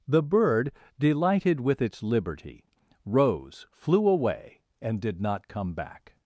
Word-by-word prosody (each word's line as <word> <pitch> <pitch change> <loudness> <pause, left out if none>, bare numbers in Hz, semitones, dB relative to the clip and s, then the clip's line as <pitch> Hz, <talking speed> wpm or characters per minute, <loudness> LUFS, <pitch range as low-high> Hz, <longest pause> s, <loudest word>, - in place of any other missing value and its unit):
The 160 +4 +4
bird, 145 - +3 0.3
delighted 170 +2 +3
with 135 +1 0
its 115 -3 -3
liberty, 105 -8 -4 0.4
rose, 100 - +1
flew 195 +6 +2
away 190 -3 0 0.2
and 110 -1 -3
did 105 -3 -5
not 100 -1 -3
come 100 -4 -6
back. - - -12
130 Hz, 135 wpm, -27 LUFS, 105-160 Hz, 0.4 s, The